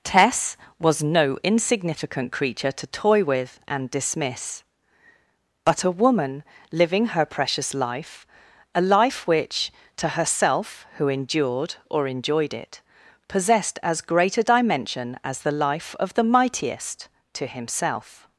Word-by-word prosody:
Tess - - +5 0.2
was 160 -2 +3
no 150 -3 +3
insignificant 175 - 0
creature 135 0 -2
to - - -10
toy 210 -1 +3
with 130 -5 -2
and 135 -4 -5
dismiss; 140 -2 -3 1.0
but - - +3
a 185 - +3
woman 180 - +2 0.3
living 175 +7 +3
her 170 -8 +1
precious 140 -2 -1
life, 125 -2 -5 0.5
a 175 - +2
life 200 +7 +4
which, 165 -2 +1 0.3
to - - -1
herself - - 0
who 145 -2 0
endured 135 +2 -2
or 145 -3 0
enjoyed 145 +4 -1
it, - - -12 0.5
possessed 195 +1 +2
as 165 -1 -1
great 175 +6 +2
a 230 - +4
dimension 220 - +1
as 135 -1 -6
the 150 - 0
life 145 +2 -2
of 195 -1 -3
the 235 - +3
mightiest 250 +1 0 0.2
to - - -5
himself. - - -5
155 Hz, 130 wpm, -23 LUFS, 135-195 Hz, 1.0 s, Tess